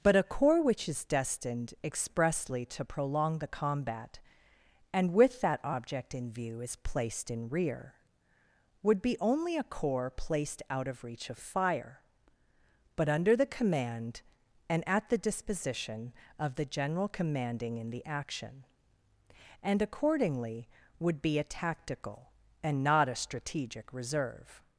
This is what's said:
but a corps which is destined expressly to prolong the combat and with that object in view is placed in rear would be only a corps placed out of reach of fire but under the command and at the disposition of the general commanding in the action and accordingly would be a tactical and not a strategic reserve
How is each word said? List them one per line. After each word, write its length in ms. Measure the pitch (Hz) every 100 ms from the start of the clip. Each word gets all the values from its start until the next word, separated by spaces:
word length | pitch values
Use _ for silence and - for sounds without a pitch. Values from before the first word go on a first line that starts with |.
but 120 | 202
a 80 | 196
corps 400 | 180 - 285 330
which 260 | 294 214 -
is 160 | 143
destined 680 | - 143 131 - 123 120 117 -
expressly 800 | 156 - - - 165 160 - 127
to 180 | 120 -
prolong 580 | 135 - 139 147 156 160
the 80 | 147
combat 720 | - 143 143 123 113 117 - - _ _ _ _ _ _
and 200 | 190 180
with 280 | 185 262 -
that 180 | 180 147
object 540 | 143 131 - 135 -
in 160 | 131 120
view 300 | 117 117 117
is 160 | 120 -
placed 520 | - 143 117 - -
in 200 | 117 117
rear 460 | 160 165 120 127 - _ _ _ _ _ _ _ _
would 200 | 202 208
be 160 | - -
only 380 | 208 285 349 320
a 60 |
corps 460 | - - 147 131 127
placed 520 | - - 151 147 - -
out 180 | 131 131
of 160 | 123
reach 260 | 120 117 -
of 80 | 120
fire 640 | - 190 185 147 - 139 _ _ _ _ _ _ _ _ _
but 140 | - 151
under 260 | 151 180
the 100 | 233
command 760 | 277 - 226 151 120 117 117 - - _ _ _ -
and 180 | 165 -
at 220 | 196 -
the 80 | 233
disposition 960 | 214 - - 180 143 120 - 110 120 - - -
of 180 | 147
the 100 | 127
general 440 | 147 151 143 165 202
commanding 680 | - 170 143 120 120 117 117
in 120 | 113
the 160 | 120
action 580 | - 147 139 - 110 135 131 _ _ _ _ _ _ - - -
and 200 | 202 202
accordingly 880 | 214 - 302 311 202 131 117 113 117 - - _
would 240 | 170 151
be 160 | 160 147
a 60 |
tactical 880 | 151 - 170 160 - 131 - 110 127 _ _ _
and 220 | - 139
not 240 | 139 156 135
a 60 |
strategic 760 | 120 - 123 - 160 120 - -
reserve 720 | 127 120 151 123 110 - - _